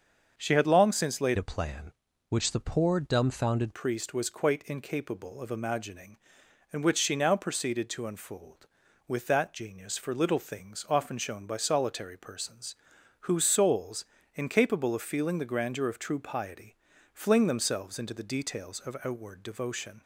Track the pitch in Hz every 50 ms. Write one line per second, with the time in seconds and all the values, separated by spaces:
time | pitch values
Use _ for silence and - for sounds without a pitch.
0 | _ _ _ _ _ _ _ _ - - 151 147 147 156 156 180 202 214 202 -
1 | 170 147 127 - 139 127 123 - 95 - - - 82 76 67 69 71 80 _ _
2 | _ _ _ _ _ _ 117 113 - - - 117 - - - 160 160 170 180 180
3 | 151 - 127 120 127 131 - - 123 117 117 117 117 113 - - - 131 117 113
4 | - - - 123 120 - - - - 151 143 147 - - 143 139 - - 156 147
5 | 139 - 113 98 - 92 104 135 131 110 120 113 113 113 117 117 107 104 92 92
6 | 95 101 104 _ _ _ - - _ _ _ _ _ _ - 151 143 170 - -
7 | - - 147 139 143 160 196 190 - 175 143 - - 131 117 120 113 117 - -
8 | 117 110 104 - - - 104 90 87 82 - _ - _ _ _ _ _ _ _
9 | _ - 127 123 - - 139 139 165 - - - 113 104 95 92 95 101 - -
10 | - 139 123 127 160 170 175 135 - - - 98 90 98 104 - - - 151 143
11 | 139 - 131 120 - - 110 101 101 98 110 110 - - 156 143 135 113 - -
12 | 101 90 90 92 - - 98 - - - 113 - - - - _ _ _ - -
13 | _ _ _ _ - - 175 170 160 - - - 202 185 131 98 82 98 113 -
14 | - _ _ _ _ _ _ - 143 139 - 214 247 - 226 160 135 123 117 113
15 | - - - 143 151 165 180 170 143 117 120 120 117 123 127 135 139 120 113 -
16 | - - 156 139 - - - 127 104 95 87 - 107 110 _ _ _ _ _ _
17 | _ _ _ - - 202 214 233 226 180 127 113 - - 120 98 98 98 - -
18 | 117 107 113 107 107 98 131 135 139 - - 110 92 - 98 - - 131 123 135
19 | - 131 123 117 110 101 98 90 98 117 107 - 127 123 120 - - 107 101 110
20 | _